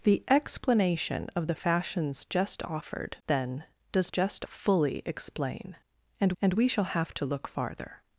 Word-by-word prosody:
The 205 -2 +5
explanation 235 - +3
of 170 -3 -1
the 170 - 0
fashions 170 -4 -1
just 185 +2 0
offered, 160 -1 -6
then, 135 0 -1 0.3
does 185 -2 +2
just 190 +2 0
fully 170 -9 +1
explain, - - -5 0.4
and 190 -2 +4
and 190 -2 +4
we 230 +6 +5
shall 210 -6 +2
have 170 -3 -1
to - - -1
look 140 0 -3
farther. - - -7
180 Hz, 145 wpm, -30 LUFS, 155-195 Hz, 0.4 s, The